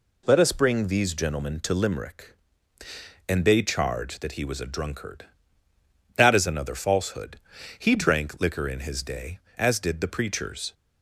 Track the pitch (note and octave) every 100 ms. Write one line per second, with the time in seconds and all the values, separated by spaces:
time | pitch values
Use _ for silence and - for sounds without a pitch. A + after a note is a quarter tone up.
0 | _ _ - C#3+ E3+ - C3+ A#2 G2+ G2
1 | G2 D#2+ D#2+ D2 D2 D#2 - F#2 G#2+ D2+
2 | - - - _ _ _ _ _ - -
3 | - - - F#2+ F2+ A2 G#2+ - C#2 A#1+
4 | B1 - D2+ - C#2+ C#2 B1+ C#2+ D2+ C#2+
5 | G1+ G1+ - _ _ _ _ _ _ _
6 | _ - A#2+ A2 F#2 D#2 B1+ C2 G2 G2
7 | - - G#1 - _ - - - A3 A#3+
8 | - D#2 D2+ - F2 - C#2 C2 C2+ C2
9 | - B1+ C2+ F#2 _ - A#2+ A#2 F2 D#2+
10 | F#2 - A2+ - G1+ - - _ _ _